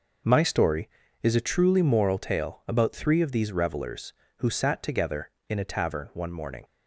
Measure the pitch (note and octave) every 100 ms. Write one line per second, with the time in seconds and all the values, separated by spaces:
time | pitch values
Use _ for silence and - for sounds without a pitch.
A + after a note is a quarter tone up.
0 | _ _ A#2+ B2+ E3+ - F2+ D#2 - _
1 | _ _ A#2+ A#2 - - F3+ F#3+ E3 A#2
2 | G2 F#2+ - F#2 D2+ - - A2 A2+ -
3 | D3+ E3 D#3 A#2+ G#2 F2+ E2+ D#2 B1+ A1+
4 | - _ _ _ A#2+ - C3+ D#3+ - A#2
5 | D#2+ D2 - _ _ G#2 G2 - E2+ D2+
6 | D2 F2+ F2 F2 D2 B1 - _